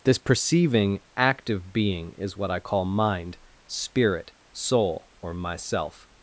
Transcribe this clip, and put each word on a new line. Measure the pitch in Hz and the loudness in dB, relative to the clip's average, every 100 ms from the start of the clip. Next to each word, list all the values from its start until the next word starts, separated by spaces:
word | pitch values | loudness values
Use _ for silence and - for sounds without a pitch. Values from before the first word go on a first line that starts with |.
This | 131 127 | 4 2
perceiving, | - 127 - 165 170 117 101 98 _ | 2 0 4 4 4 4 2 0 _
active | - 131 131 - 101 90 | 0 0 0 -4 -6 -2
being | 113 104 90 85 | 0 0 -2 -8
is | - 98 - | -8 -8 -4
what | 95 | -4
I | 90 | -4
call | - 101 | -2 -2
MIND, | 92 101 107 92 85 87 - _ _ | 0 0 0 0 -8 -14 -20 _ _
SPIRIT, | - - - 113 85 - _ _ | -10 -4 2 2 0 -6 _ _
SOUL, | - - 127 98 80 - _ | -10 0 2 2 -2 -10 _
or | 87 | -10
MYSELF. | 87 87 85 - 98 76 - - _ | -8 -8 -8 -6 -4 -4 -10 -20 _